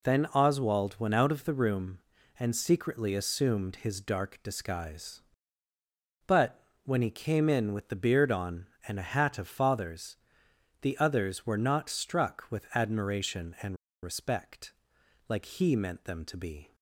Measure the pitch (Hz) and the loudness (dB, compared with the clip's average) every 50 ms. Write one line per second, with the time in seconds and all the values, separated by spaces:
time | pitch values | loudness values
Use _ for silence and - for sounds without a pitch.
0 | _ 131 131 139 151 - - 139 139 147 143 139 131 110 104 101 98 101 - - | _ 2 2 2 2 2 4 4 4 4 4 2 2 2 2 2 2 0 -4 -4
1 | 113 107 107 113 131 143 156 139 - - 147 131 123 107 101 95 92 92 95 90 | -2 2 4 4 4 4 2 -2 -2 -4 0 2 2 2 2 0 -4 -6 -10 -14
2 | _ _ _ _ _ _ _ - 123 120 117 - - - 175 170 - 165 - 120 | _ _ _ _ _ _ _ -4 -2 -2 -2 -2 4 2 2 2 2 -8 -6 -2
3 | 113 101 98 101 98 - - - 143 131 113 101 95 92 92 - - 113 98 98 | -2 0 0 0 -2 -2 -2 0 2 2 2 0 -2 -4 -8 -4 -6 -4 -4 -4
4 | 101 - 104 95 98 - - - _ 107 - - - - 92 87 82 80 78 80 | -4 -4 -2 -2 -2 -6 -8 -14 _ -10 -10 -8 -6 -6 -6 -4 -6 -8 -10 -12
5 | - - - - _ _ _ _ _ _ _ _ _ _ _ _ _ _ _ _ | -14 -16 -16 -18 _ _ _ _ _ _ _ _ _ _ _ _ _ _ _ _
6 | _ _ _ _ _ - 190 170 131 - - _ _ _ _ _ _ 135 135 127 | _ _ _ _ _ 4 6 6 6 4 0 _ _ _ _ _ _ 0 2 2
7 | 120 110 - - - 151 160 156 151 156 147 127 110 104 101 101 - _ 104 92 | 2 0 -2 -6 -2 0 2 4 4 4 4 2 2 0 -2 -4 -6 _ -8 -2
8 | 104 117 123 139 147 131 110 92 90 90 85 85 90 _ _ _ - - 107 98 | 2 4 4 4 4 4 2 -2 -2 -4 -6 -10 -12 _ _ _ -10 -8 -6 -6
9 | 92 - - 139 147 143 - - 95 - - - 135 135 135 107 95 85 82 85 | -6 -2 0 2 2 2 0 -6 -10 -10 -2 0 2 2 2 0 -2 -8 -8 -12
10 | - - - _ _ _ _ _ _ _ _ _ _ _ _ _ - 139 135 - | -14 -16 -16 _ _ _ _ _ _ _ _ _ _ _ _ _ -2 -2 0 2
11 | 151 156 139 120 98 95 92 - - 120 107 104 117 131 143 156 143 - - - | 2 4 4 2 2 2 -2 -4 -4 -2 0 0 2 2 0 0 -2 -4 -6 -6
12 | - - - 175 143 95 - - - - 117 101 - - - 120 113 104 110 110 | -6 -2 0 0 0 0 -2 -10 -10 -8 -8 -8 -8 -4 0 0 0 0 0 -2
13 | 101 101 101 101 92 - - 92 85 85 82 - - 101 95 - _ _ _ _ | 0 0 -2 -2 -4 -4 -6 -8 -8 -10 -10 -10 -8 -8 -8 -10 _ _ _ _
14 | - 85 - - _ - 123 92 - _ - _ - - _ _ _ _ _ _ | -12 -10 -10 -6 _ -2 -4 -4 -4 _ -20 _ -18 -20 _ _ _ _ _ _
15 | _ _ _ _ _ - 117 101 - - - - 185 175 139 110 98 90 87 - | _ _ _ _ _ -4 -4 -4 -4 -8 -4 0 2 2 4 2 0 -2 -6 -8
16 | _ - 87 82 80 - - 90 92 85 76 73 78 _ _ _ | _ -8 -8 -8 -8 -10 -10 -8 -8 -8 -10 -12 -16 _ _ _